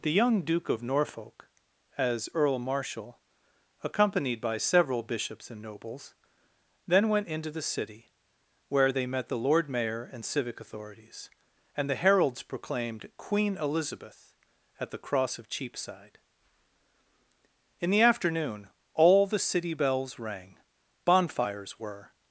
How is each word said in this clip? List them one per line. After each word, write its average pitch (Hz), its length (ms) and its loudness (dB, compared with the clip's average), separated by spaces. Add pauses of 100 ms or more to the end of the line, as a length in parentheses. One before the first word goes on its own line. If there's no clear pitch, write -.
The 156 80 0
young 214 300 4
duke 165 260 0
of 113 140 0
Norfolk, 120 640 -2 (480)
as 123 380 -2
earl 147 240 2
marshal, 123 640 -6 (640)
accompanied 151 580 0
by 113 160 -2
several 131 460 2
bishops 110 480 -6
and 107 100 -12
nobles, 110 540 -12 (720)
then 196 200 6
went 208 200 0
into 156 240 -4
the 156 100 -6
city, 110 440 -6 (600)
where 135 240 4
they 127 140 0
met 127 240 -4
the 127 80 0
lord 143 320 2
mayor 117 420 -2
and 120 140 -10
civic 120 340 -4
authorities, 107 680 -14 (480)
and 143 100 -2
the 139 80 0
heralds 170 460 2
proclaimed 120 760 -6
queen 202 400 -2
Elizabeth 147 760 -6 (460)
at 127 100 -4
the - 80 -8
cross 131 400 -2
of 110 120 -18
Cheapside. - 680 -10 (1600)
In 175 120 0
the 208 100 4
afternoon, 160 680 2 (260)
all 190 320 8
the 196 120 -2
city 170 360 -2
bells 135 420 0
rang, 98 400 -8 (480)
bonfires 120 720 2
were 101 320 -10 (200)